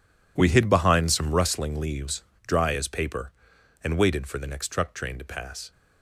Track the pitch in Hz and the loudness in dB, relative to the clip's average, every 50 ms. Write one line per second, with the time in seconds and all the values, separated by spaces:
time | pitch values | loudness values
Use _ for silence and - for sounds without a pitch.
0 | _ _ _ _ _ _ _ - 92 85 78 127 117 104 98 90 80 92 85 85 | _ _ _ _ _ _ _ 4 4 6 6 6 6 6 4 4 6 6 4 4
1 | 82 82 - - 80 76 76 87 87 - - - 76 76 76 76 78 78 73 69 | 4 2 0 0 0 0 2 2 2 2 -2 -4 -4 -4 -4 -4 -4 -4 -6 -6
2 | 69 69 - - _ _ _ _ _ - 90 82 82 78 73 71 69 - - - | -6 -8 -8 -10 _ _ _ _ _ -2 0 2 2 0 0 -4 -6 -6 -4 -6
3 | 80 76 - 62 62 - _ _ _ _ _ _ _ _ _ _ - 78 82 85 | -6 -4 -6 -8 -10 -10 _ _ _ _ _ _ _ _ _ _ -4 -2 2 2
4 | 104 95 - 71 67 - - 69 69 69 69 67 - - - - 85 - _ - | 2 2 2 0 -6 -6 -8 -8 -8 -8 -8 -8 -10 -6 -4 -4 -4 -4 _ -10
5 | - 64 64 64 65 - - 64 62 65 - - - - _ _ _ _ _ _ | -8 -8 -8 -10 -12 -10 -12 -12 -12 -12 -14 -16 -16 -16 _ _ _ _ _ _